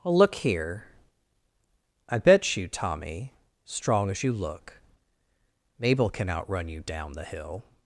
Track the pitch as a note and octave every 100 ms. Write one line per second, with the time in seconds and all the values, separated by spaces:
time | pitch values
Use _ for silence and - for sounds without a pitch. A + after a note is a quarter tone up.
0 | F3+ F3 G3+ - C#3 F2 D#2+ G2+ - -
1 | _ _ _ _ _ _ _ _ _ _
2 | - A#2 E3+ G3 - - F2+ - F#2 E2
3 | D#2+ E2 C3 _ _ _ - - - G#2+
4 | G2 F#2+ C3 A2+ E2 D#2 - - _ _
5 | _ _ _ _ _ _ _ _ A#2+ C3+
6 | A2 - F#2+ E2+ - F#2+ E2+ D#2+ D#2 D#2+
7 | D2+ D2 D2+ E2 D#2 F2+ - _